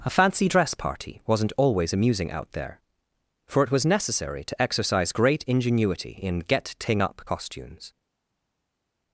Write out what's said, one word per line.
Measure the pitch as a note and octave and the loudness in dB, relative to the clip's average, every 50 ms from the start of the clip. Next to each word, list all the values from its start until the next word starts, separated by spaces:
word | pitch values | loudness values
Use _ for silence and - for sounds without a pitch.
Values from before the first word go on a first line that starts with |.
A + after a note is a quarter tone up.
| - | -6
A | G#3+ | 0
fancy | - - F#3 G3 - - G3 | 4 4 4 4 4 2 0
dress | F3 - F#3 D#3+ - - | 4 4 2 2 2 -4
party | - - C#2 - - - - - - _ | -6 -6 -6 -6 -6 -12 -16 -16 -12 _
wasn't | - A2 G#2+ A2 G#2 - | 0 2 2 2 0 2
always | - C3+ C#3 A2 F#2 E2+ E2+ - | 4 4 4 4 2 0 0 2
amusing | G2 A2 B2 A#2 F#2+ F2 - | 2 2 2 2 0 -2 -4
out | - D#2 - _ | -4 -8 -8 _
there, | - E2 C#2 - - _ _ _ _ _ _ _ _ _ _ _ _ _ _ | -8 -8 -8 -8 -12 _ _ _ _ _ _ _ _ _ _ _ _ _ _
for | - - C#3 C#3 | -2 2 2 2
it | A#2+ | 4
was | C3+ C3+ C3 | 2 2 2
necessary | D#3 G3 G#3 - - - - D#2+ C#2+ C#2+ C#2 D#2 | 2 2 2 0 -2 -4 -4 -4 -6 -8 -8 -8
to | - - - | -10 -2 -2
exercise | B2+ - - - G#2 - G#2+ F#2+ F2 E2 | -2 0 0 -2 -2 0 2 2 0 0
great | - - A2+ C3 D3+ C3+ | 2 2 2 2 2 0
ingenuity | - - B2 B2+ A#2+ B2 A#2+ A2+ A2 G2+ F2 - - A#1 - - | 0 0 0 2 2 2 2 4 2 2 0 -2 -8 -14 -12 -6
in | G2 F#2+ F2 F2 | -4 -2 -2 -2
get | E2 - C3+ - - - - _ | 0 0 0 0 0 -8 -12 _
ting | - - A2 G2+ | -2 0 2 2
up | G2 - - - - | 2 0 -2 -10 -6
costumes. | - F2+ - - - - - B1+ B1+ D#2+ - - - _ _ _ _ _ _ _ _ _ _ _ _ _ _ _ _ _ _ _ _ _ _ _ _ | -6 -6 -6 -6 -12 -12 -12 -14 -14 -16 -18 -18 -20 _ _ _ _ _ _ _ _ _ _ _ _ _ _ _ _ _ _ _ _ _ _ _ _